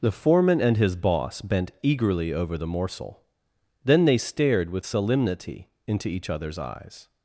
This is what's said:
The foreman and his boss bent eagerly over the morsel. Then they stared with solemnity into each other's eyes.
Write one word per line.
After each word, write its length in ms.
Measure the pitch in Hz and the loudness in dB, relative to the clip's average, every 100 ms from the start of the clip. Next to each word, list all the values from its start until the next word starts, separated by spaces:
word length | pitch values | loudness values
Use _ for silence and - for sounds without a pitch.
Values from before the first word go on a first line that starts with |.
The 100 | 117 | 0
foreman 480 | - 156 175 180 170 | 0 2 4 4 4
and 180 | 120 110 | 2 2
his 180 | 101 90 | 2 2
boss 460 | 95 82 64 - | 0 0 -2 -10
bent 300 | 98 98 92 _ | -2 -2 -2 _
eagerly 500 | 139 139 110 90 82 | -2 0 0 0 -2
over 240 | 78 85 82 | -2 -4 -4
the 100 | 82 | -4
morsel. 560 | 87 92 - 50 - _ _ _ _ _ _ | -4 -6 -8 -14 -16 _ _ _ _ _ _
Then 220 | 123 156 165 | 4 6 6
they 100 | 120 | 4
stared 540 | - - 143 107 85 | 0 -2 2 2 0
with 160 | 92 | -6
solemnity 880 | - 110 101 135 113 90 - 58 - _ - | -2 -2 0 0 0 -2 -8 -14 -18 _ -4
into 220 | 104 107 | -4 -2
each 200 | 90 - | -6 -6
other's 300 | 78 78 82 | -6 -6 -8
eyes. 500 | 64 - - - - _ | -10 -10 -16 -20 -20 _